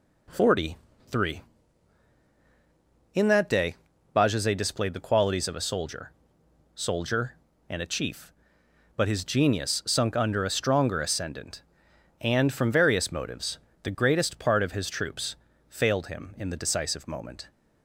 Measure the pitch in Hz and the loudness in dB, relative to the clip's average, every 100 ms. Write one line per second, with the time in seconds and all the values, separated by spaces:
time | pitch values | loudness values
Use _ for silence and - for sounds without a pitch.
0 | _ _ - - 226 165 80 - _ _ | _ _ -10 2 4 4 0 -8 _ _
1 | - 120 90 76 - _ _ _ _ _ | -4 0 0 -2 -14 _ _ _ _ _
2 | _ _ _ _ _ _ _ _ _ _ | _ _ _ _ _ _ _ _ _ _
3 | _ 180 208 208 - 101 85 - _ _ | _ 2 6 4 4 2 2 -4 _ _
4 | _ 107 104 110 107 98 104 - 98 90 | _ 4 4 4 0 0 -2 -2 -4 -4
5 | - 110 98 95 87 82 - 95 78 - | 2 4 4 2 -4 -6 -4 -4 -6 -10
6 | - _ _ _ _ _ _ - - 87 | -16 _ _ _ _ _ _ -8 -4 -2
7 | 87 113 123 - _ _ _ 87 87 - | -2 -4 -4 -10 _ _ _ -8 -6 -4
8 | 123 - - _ _ _ _ _ _ - | -4 -6 -20 _ _ _ _ _ _ -2
9 | 104 101 90 127 151 98 69 - - - | 0 0 0 2 4 2 -2 -4 -2 0
10 | 113 117 110 104 95 - - 135 131 87 | 0 0 0 0 -2 -2 2 2 2 0
11 | 73 - 82 69 - - _ _ _ _ | -2 -4 -4 -8 -14 -18 _ _ _ _
12 | _ _ 117 123 135 - 117 139 170 101 | _ _ 0 2 2 2 2 4 4 4
13 | - 82 64 62 - - _ _ - 98 | 0 -6 -8 -8 -8 -10 _ _ -10 0
14 | 123 165 - - - 107 95 101 92 - | 2 2 0 -2 2 2 0 -4 -6 -6
15 | 90 - - - _ _ _ - 117 98 | -6 -6 -8 -10 _ _ _ 0 2 2
16 | - 82 95 - 98 85 85 90 78 71 | -2 -10 -12 -8 -8 -4 -2 -2 -2 -6
17 | - 71 57 64 - _ _ _ | -8 -10 -10 -14 -18 _ _ _